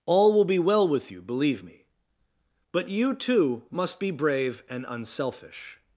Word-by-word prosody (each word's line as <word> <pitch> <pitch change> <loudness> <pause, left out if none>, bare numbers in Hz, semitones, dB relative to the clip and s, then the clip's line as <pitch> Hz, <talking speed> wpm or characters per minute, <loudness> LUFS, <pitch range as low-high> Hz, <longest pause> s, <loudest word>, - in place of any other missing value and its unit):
All 200 +5 +6
will 210 -1 +5
be 190 -1 +1
well 200 +3 +4
with 140 - -2
you, 90 -2 -16
believe 125 0 -2
me. 90 -2 -23 0.9
But 175 +2 -2
you, 235 +7 0
too, 220 - +1
must 180 0 -1
be 195 0 -3
brave 135 -6 -1
and 125 0 -9
unselfish." 115 -2 -5
155 Hz, 160 wpm, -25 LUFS, 125-195 Hz, 0.9 s, All